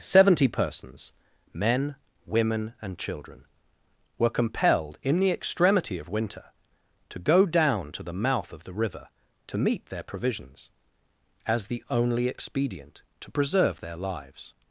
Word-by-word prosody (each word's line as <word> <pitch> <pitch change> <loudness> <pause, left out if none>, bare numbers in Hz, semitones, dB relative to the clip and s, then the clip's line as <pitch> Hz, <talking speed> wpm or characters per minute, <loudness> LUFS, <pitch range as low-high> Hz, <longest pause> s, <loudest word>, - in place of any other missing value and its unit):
Seventy 190 -7 +8
persons, 65 - -4 0.4
men, 130 +7 +1 0.3
women, 110 0 0
and 95 -5 -7
children, 70 -2 -8 0.7
were 120 0 +3
compelled, 80 -9 +1
in 145 +6 +2
the 190 0 +4
extremity 180 - +2
of 90 - -12
winter, 110 +2 -4 0.6
to - - -9
go 175 - +6
down 140 - +2
to - - -7
the 85 - -8
mouth 100 -2 -1
of 80 - -14
the 90 - -12
river 110 0 -4 0.4
to - - -4
meet - - 0
their - - -6
provisions, 100 - -6 0.7
as 110 -2 0
the 120 +1 -5
only 120 +1 +1
expedient 115 - -5 0.2
to - - -12
preserve 145 +6 +2
their 85 0 -9
lives. 85 -7 -8
115 Hz, 140 wpm, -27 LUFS, 90-140 Hz, 0.7 s, Seventy